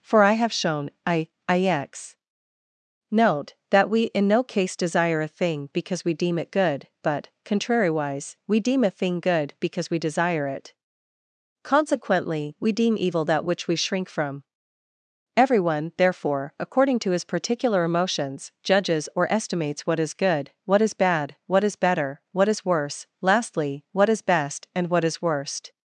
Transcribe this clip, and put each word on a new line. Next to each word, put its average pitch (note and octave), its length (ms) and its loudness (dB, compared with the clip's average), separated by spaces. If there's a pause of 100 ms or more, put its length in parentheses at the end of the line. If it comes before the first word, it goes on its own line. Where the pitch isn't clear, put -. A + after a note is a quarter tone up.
For G#3+ 220 4
I G3+ 100 6
have A3+ 180 0
shown D3+ 380 -2 (160)
(I. E3 240 0 (180)
ix. F3+ 680 -2 (920)
note) G#3 440 2 (160)
that G3 200 4
we A3+ 240 2
in G3+ 140 2
no A3 160 4
case F#3+ 320 -4
desire E3+ 460 0
a D#3 60 -2
thing D3+ 460 -4
because F3 300 -4
we E3+ 100 0
deem F3 240 -2
it - 140 -6
good, E3+ 360 0 (140)
but, D3+ 280 -4 (160)
contrariwise, D#3+ 880 -2 (120)
we G#3+ 120 2
deem B3 240 2
a G3+ 60 2
thing F3+ 300 -2
good D#3+ 400 -2
because F3 300 -4
we E3+ 100 -2
desire E3 480 -2
it: - 260 -10 (920)
consequently F3 960 0
we G#3+ 120 0
deem A3+ 260 2
evil F3 280 0
that D#3+ 200 0
which F3 220 -4
we E3+ 80 0
shrink F#3 340 -4
from; C#3+ 340 -6 (920)
everyone, E3+ 600 2
therefore, D3+ 600 0
according C4 400 2
to G3 120 -2
his F3+ 120 0
particular G#3 600 -2
emotions, E3+ 680 -2 (120)
judges F#3 520 0
or F3 160 0
estimates E3 540 -4
what E3 140 0
is D#3 140 -2
good, D#3+ 380 0 (140)
what G3+ 160 4
is A3 120 2
bad, D#3+ 420 0 (120)
what F#3+ 160 4
is G#3 120 -2
better, D#3+ 460 -2 (100)
what F#3+ 180 2
is G#3+ 160 -4
worse, D3+ 420 -2 (140)
lastly, F3+ 680 0
what G3+ 180 2
is A3 120 0
best, D3+ 540 -2
and F3+ 140 -2
what E3+ 160 2
is D#3+ 160 -4
worst. D3+ 500 -4 (240)